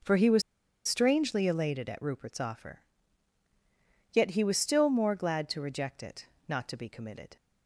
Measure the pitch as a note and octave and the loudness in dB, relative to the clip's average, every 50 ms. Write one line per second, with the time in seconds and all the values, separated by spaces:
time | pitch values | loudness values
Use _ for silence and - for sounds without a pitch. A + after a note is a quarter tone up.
0 | _ - G3+ F#3 G#3+ A#3 A3 A3 - _ _ _ _ _ _ _ _ - - - | _ 4 4 6 6 6 6 4 4 _ _ _ _ _ _ _ _ -6 0 2
1 | A#3+ B3+ C#4 D#4 D#4 A#3+ - G#3 F#3+ F#3 E3 E3 D#3+ D3+ C#3+ C3 A#2+ A2+ G#2 - | 4 4 4 2 0 0 -2 0 0 0 0 0 -2 -2 -2 -4 -6 -8 -8 -6
2 | C#3 D3 C3 - - B2 - - C3 A#2 A2+ - - D2+ - _ _ _ _ _ | -6 -6 -6 -6 -10 -12 -8 -6 -6 -6 -8 -10 -14 -18 -18 _ _ _ _ _
3 | _ _ _ _ _ _ _ _ _ _ _ _ _ _ _ _ _ _ _ _ | _ _ _ _ _ _ _ _ _ _ _ _ _ _ _ _ _ _ _ _
4 | _ _ - A3+ A3 F#3+ E3 G#3 G#3+ G3 F#3+ - - - C#4+ D4 D4+ D4 C4+ A#3 | _ _ 2 2 2 2 2 0 0 2 2 0 0 2 4 4 4 4 2 2
5 | G#3+ G#3 G#3 F3+ F3+ E3+ D#3+ D#3 D3+ - - D#3 C#3+ C#3+ C3+ - C#3 C3 _ - | 0 0 -2 -2 -2 -2 -2 -2 -4 -4 -6 -6 -6 -6 -6 -6 -6 -6 _ -12
6 | A#2 - - - - _ _ _ _ - D3+ C3 A#2+ - - A#2 B2 G#2+ - - | -16 -14 -14 -16 -20 _ _ _ _ -6 -6 -6 -6 -8 -10 -10 -10 -12 -12 -12
7 | A2+ G#2+ G#2 - - - - _ _ _ _ _ _ | -12 -12 -12 -14 -16 -18 -20 _ _ _ _ _ _